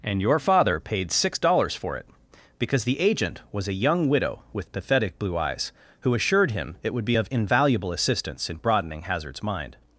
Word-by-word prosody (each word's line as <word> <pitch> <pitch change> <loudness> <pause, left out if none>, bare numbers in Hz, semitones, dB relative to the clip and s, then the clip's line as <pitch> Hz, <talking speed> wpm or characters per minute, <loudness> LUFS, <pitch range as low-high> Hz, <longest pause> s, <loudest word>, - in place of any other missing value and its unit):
"And 100 -2 -1
your 145 +10 +4
father 190 +3 +4
paid 95 -5 -4
six - - +3
dollars - - +3
for - - -6
it, - - -13 0.5
because 120 0 0
the 130 +4 -1
agent 205 +5 +1
was 100 -1 -5
a 100 - -2
young 145 - +2
widow 140 -1 0
with - - -7
pathetic 120 -9 0
blue 95 -5 -3
eyes, 80 - -2 0.3
who 125 -2 +2
assured 195 - +4
him 95 -5 -6
it - - -2
would 120 -4 -3
be 120 0 +2
of 110 -4 +1
invaluable 115 -3 +2
assistance 85 - -1
in 80 - -8
broadening 80 -6 0
Hazard's 85 -7 -6
mind. 80 -11 -5
110 Hz, 190 wpm, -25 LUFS, 95-135 Hz, 0.5 s, your